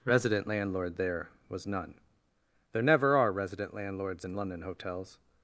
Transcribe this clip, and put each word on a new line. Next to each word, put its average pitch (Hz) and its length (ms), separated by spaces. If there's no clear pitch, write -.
Resident 117 460
landlord 92 480
there 87 340
was 92 180
none. 90 280
There 113 100
never 139 360
are 110 160
resident 98 400
landlords 98 520
in 95 140
London 92 280
hotels. 92 560